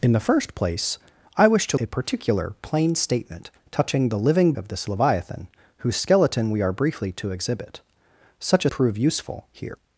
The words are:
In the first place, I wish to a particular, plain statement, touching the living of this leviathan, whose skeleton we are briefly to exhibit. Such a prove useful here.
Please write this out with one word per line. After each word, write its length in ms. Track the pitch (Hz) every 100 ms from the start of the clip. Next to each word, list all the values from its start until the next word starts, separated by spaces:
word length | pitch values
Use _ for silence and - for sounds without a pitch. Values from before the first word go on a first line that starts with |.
In 120 | 123
the 60 | 113
first 360 | - 302 -
place, 420 | - 92 85 - - _ _ _ -
I 100 | 214
wish 200 | 220 -
to 100 | -
a 80 | 117
particular, 680 | - - 240 - 202 - 101
plain 360 | - 156 160 165
statement, 540 | - 120 - 85 - _ _
touching 380 | - - 139 127
the 100 | 107
living 340 | 117 170 175
of 140 | 131 98
this 180 | 95 -
leviathan, 600 | 101 139 95 - - - _ _ _
whose 180 | 120 -
skeleton 520 | - 196 156 - 110
we 120 | 107
are 100 | 95
briefly 400 | 95 143 - 98
to 180 | 92 101
exhibit. 500 | 90 - 120 - - _ _ _ _ _ _
Such 240 | - 185
a 60 | -
prove 320 | - 123 104
useful 480 | 139 - - - _
here. 260 | - - - _